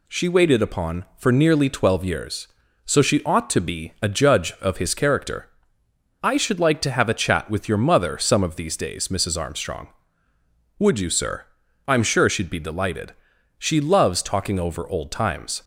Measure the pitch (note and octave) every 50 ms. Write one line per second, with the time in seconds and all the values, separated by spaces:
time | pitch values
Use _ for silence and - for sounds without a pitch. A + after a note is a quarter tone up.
0 | _ _ - - F3 F3+ E3+ F#3 F3+ E3 C3 A2 G#2+ - - G2+ E2+ E2 E2 F2
1 | F2+ _ _ _ - C3 B2 C3+ D#3 D#3+ D#3+ D3 C#3+ C3 - - - G2 F#2+ E2+
2 | F#2+ F#2 E2 C#2 A#1 - - - - _ _ _ _ _ _ _ _ - - D3
3 | C3+ - D3 C#3+ - D3 F3 A#3 A#3 - - B2+ F2+ E2 F2 D#2+ D#2+ E2 _ _
4 | - G#2 G2 - C3 C#3+ C3 G2 E2 - - - - G2 F2+ - F#2 E2 - -
5 | D3 D3 C3+ G2+ - - - - - _ _ _ _ _ _ _ _ _ _ _
6 | _ _ _ _ - G#3 C4 D4 - - G#3+ E3+ E3+ D#3+ D#3 D3 - C#3+ B2 C3
7 | A#2 G#2+ A2 - - - G2+ E2 - - G#2+ G2 - - G#2+ G2+ A#2 D#3 F3 C3+
8 | F2+ D2+ C#2 - - - B2 G#2 F#2+ E2+ E2 - E2 D#2 - - F2+ C#2 - -
9 | - - F#2+ F2 - F2+ E2 E2+ D2+ B1+ - - - - C2 - - - _ _
10 | _ _ _ _ _ _ _ _ _ _ _ _ _ _ _ _ G3+ G#3 D#3 G#2
11 | F#2 E2 - - C2+ G#1+ G1+ - - _ _ _ _ _ _ _ _ - C3+ B2
12 | A2 - - F3+ D#3 A2 - - F#2+ D#2+ - E2 D2+ D#2+ D#2 F2 F#2+ F#2+ D#2+ -
13 | - - - _ _ _ _ _ _ _ _ _ - - D#3+ D3+ C#3+ D3+ F#3+ G3
14 | D3 G2+ F2 - - - - G2 - - G2+ F#2 E2+ F2 D#2+ - - - G2 E2
15 | C#2+ C#2+ - - A2+ G2+ D2+ D2 A#1 - - - -